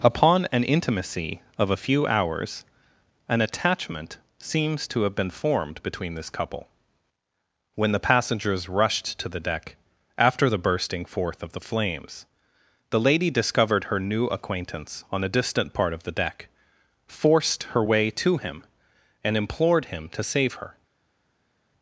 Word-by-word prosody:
Upon 165 Hz, +10 st, +6 dB
an 120 Hz, -2 st, +3 dB
intimacy 105 Hz, -, -1 dB, 0.2 s
of 105 Hz, -, +3 dB
a 95 Hz, -, +2 dB
few 135 Hz, +8 st, +2 dB
hours 100 Hz, -8 st, -1 dB, 0.6 s
an 115 Hz, -, +3 dB
attachment 110 Hz, -, -1 dB, 0.2 s
seems 155 Hz, -1 st, -1 dB
to 115 Hz, -, -1 dB
have 100 Hz, -1 st, 0 dB
been 100 Hz, -2 st, -1 dB
formed 90 Hz, -, -2 dB
between 85 Hz, -2 st, -6 dB
this 80 Hz, -, -9 dB
couple. -, -, -7 dB, 1.1 s
When 110 Hz, 0 st, +2 dB
the 100 Hz, -, +2 dB
passengers 110 Hz, -7 st, +2 dB
rushed 105 Hz, +4 st, +1 dB
to -, -, -4 dB
the -, -, -6 dB
deck, -, -, -5 dB, 0.4 s
after 125 Hz, +3 st, +5 dB
the 110 Hz, -, +1 dB
bursting 90 Hz, -1 st, -1 dB
forth 90 Hz, -5 st, -5 dB
of -, -, -10 dB
the -, -, -7 dB
flames, 105 Hz, -7 st, -4 dB, 0.6 s
the 110 Hz, -, +2 dB
lady 155 Hz, +9 st, +4 dB
discovered 115 Hz, -5 st, +3 dB
her 100 Hz, -, -1 dB
new 105 Hz, +5 st, -1 dB
acquaintance 85 Hz, -8 st, -6 dB
on 95 Hz, 0 st, -2 dB
a 95 Hz, -, -1 dB
distant 125 Hz, +5 st, 0 dB
part 85 Hz, -, 0 dB
of 80 Hz, 0 st, -10 dB
the -, -, -6 dB
deck, -, -, -4 dB, 0.6 s
forced 155 Hz, 0 st, +3 dB
her 120 Hz, -, +3 dB
way 110 Hz, 0 st, +3 dB
to 180 Hz, -, +1 dB
him, -, -, -8 dB, 0.6 s
and 105 Hz, +1 st, +2 dB
implored 160 Hz, +10 st, +2 dB
him 80 Hz, -3 st, -9 dB
to 110 Hz, -, -4 dB
save 130 Hz, +2 st, +1 dB
her. -, -, -13 dB
110 Hz, 150 wpm, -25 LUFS, 95-130 Hz, 1.1 s, Upon